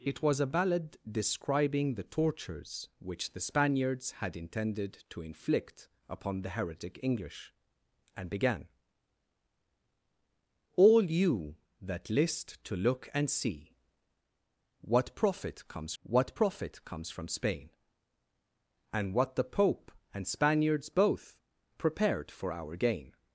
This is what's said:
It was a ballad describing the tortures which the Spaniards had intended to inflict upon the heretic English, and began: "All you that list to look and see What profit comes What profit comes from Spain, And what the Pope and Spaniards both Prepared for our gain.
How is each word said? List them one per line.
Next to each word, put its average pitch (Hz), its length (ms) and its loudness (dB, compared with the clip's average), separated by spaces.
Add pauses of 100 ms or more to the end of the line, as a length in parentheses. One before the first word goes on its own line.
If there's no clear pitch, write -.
It 135 200 -4
was 143 160 4
a 143 80 2
ballad 175 500 0 (120)
describing 143 840 0
the 98 160 -6
tortures 147 800 -2 (100)
which - 360 -8
the 90 60 -10
Spaniards 131 720 0
had 92 220 -6
intended 101 760 -4
to 87 100 -10
inflict - 680 -4 (200)
upon 98 320 -4
the 92 80 -6
heretic 90 540 -6
English, 113 500 -4 (640)
and 92 100 -8
began: 104 400 0 (2000)
"All 220 280 10
you 156 500 2 (260)
that 90 300 -6
list - 540 0
to - 120 -4
look 117 380 0
and 143 160 0
see 80 460 -4 (1040)
What 120 320 2
profit - 540 -2
comes 80 360 -8
What 120 320 0
profit - 520 -2
comes 82 260 -8
from 85 200 -10
Spain, 78 420 -4 (1200)
And 101 220 -2
what 131 220 0
the 127 80 2
Pope - 480 0 (200)
and 98 160 -6
Spaniards 151 640 2
both - 500 0 (380)
Prepared 156 520 0
for 90 220 -4
our 82 240 -8
gain. 92 400 -2 (180)